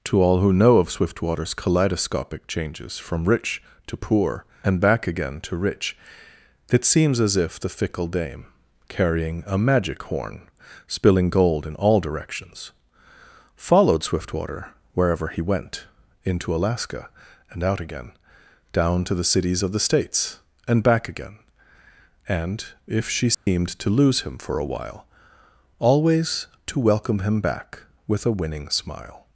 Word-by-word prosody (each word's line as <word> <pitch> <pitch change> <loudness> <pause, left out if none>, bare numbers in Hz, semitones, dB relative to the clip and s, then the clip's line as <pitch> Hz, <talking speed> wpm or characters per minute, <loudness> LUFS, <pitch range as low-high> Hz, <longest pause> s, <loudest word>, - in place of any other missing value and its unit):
To 100 - +3
all 90 0 +5
who 100 +1 +4
know 110 +6 +8
of 85 - +3
Swiftwater's 85 +1 -3
kaleidoscopic 90 -1 -1
changes 80 -3 -7
from 85 +2 -3
rich 115 0 +1 0.3
to - - -8
poor, 105 -2 -1 0.2
and 95 -3 +1
back 105 +2 +4
again 85 -4 -4
to 95 -1 -7
rich, 95 +3 -3 0.7
it 125 0 +4
seems 145 -1 +5
as 105 -3 +3
if 85 -3 -1
the - - -5
fickle 90 -1 -4
Dame, 85 -1 -6 0.4
carrying 85 -2 -1
a 95 -1 -2
magic 125 +5 +2
horn - - -8 0.4
spilling 95 -3 +4
gold 85 -5 +3
in 75 - -10
all 105 +6 +4
directions, 75 -4 -8 0.8
followed - - +4
Swiftwater - - -5 0.2
wherever 85 -3 +1
he - - -5
went 95 +1 -4 0.4
into 90 -2 -3
Alaska 105 +8 -3 0.4
and 85 - -8
out 95 +1 0
again, 80 -7 -11 0.6
down 85 +2 +1
to 100 - -2
the 90 - -2
cities 90 +1 +2
of 95 - -1
the 105 - -2
States - - +1 0.3
and 115 -2 +3
back 115 -2 +4
again, 100 +3 -12 0.9
and, 90 +6 -3 0.2
if 110 +1 -2
she 120 - +1
seemed 90 -6 +1
to 95 - -4
lose 135 +5 +4
him - - -10
for - - -5
a - - -3
while, - - -9 0.7
always 160 +6 +3 0.2
to 150 - -3
welcome 110 -2 +2
him 105 +2 0
back - - -5 0.3
with 105 -2 -2
a 120 - +3
winning 80 -7 -6
smile. - - -5
95 Hz, 145 wpm, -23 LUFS, 85-110 Hz, 0.9 s, know